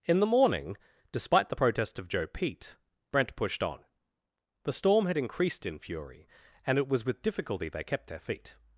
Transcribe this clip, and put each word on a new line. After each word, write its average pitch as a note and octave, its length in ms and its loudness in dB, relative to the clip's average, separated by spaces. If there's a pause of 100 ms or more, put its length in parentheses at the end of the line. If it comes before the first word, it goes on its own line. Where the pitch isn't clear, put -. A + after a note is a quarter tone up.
In F3 140 4
the G3+ 60 6
morning, G3 520 2 (340)
despite - 380 2
the - 60 -2
protest A2+ 460 0
of F#2+ 80 -10
Joe E2+ 180 -2
Pete, - 520 -8 (340)
Brent C3+ 240 0
pushed G#2 300 -2
on. D2+ 160 -6 (800)
The C#3+ 80 -4
storm G3+ 360 4
had F3 100 0
increased D3 500 -2
in D#2 100 -6
fury, D2+ 520 -10 (360)
and C3+ 140 2
it C#3 80 0
was B2+ 180 0
with B2 180 -4
difficulty G#2+ 460 -2
they D#2 140 -6
kept - 240 -6
their D#2+ 140 -10
feet. - 380 -8 (180)